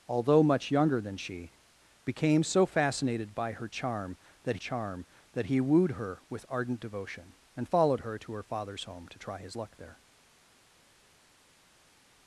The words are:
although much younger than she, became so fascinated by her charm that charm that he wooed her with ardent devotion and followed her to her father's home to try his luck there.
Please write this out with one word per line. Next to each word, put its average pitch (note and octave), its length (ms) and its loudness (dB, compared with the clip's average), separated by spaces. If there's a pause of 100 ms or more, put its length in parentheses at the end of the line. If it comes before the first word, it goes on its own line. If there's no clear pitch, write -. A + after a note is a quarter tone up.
although B2+ 360 6
much C#3+ 280 4
younger C#3+ 300 4
than G2+ 160 -8
she, F2 340 -10 (540)
became D#3 380 2
so F#3+ 220 4
fascinated B2 720 0
by A#2 180 -4
her A#2 140 -10
charm G#2 500 -6 (260)
that A#2 140 -2
charm G2 500 -6 (260)
that A#2 140 -4
he C3 140 2
wooed D3+ 320 4
her G2 360 -8
with - 200 -10
ardent B2 320 -4
devotion G2 540 -10 (220)
and B2 120 -6
followed D#3 340 4
her A2 160 -8
to - 140 -12
her G#2+ 100 -8
father's G2+ 420 -8
home F2 240 -14
to - 100 -20
try G2 200 -12
his G2 200 -12
luck A2 220 -10
there. E2 220 -18 (2250)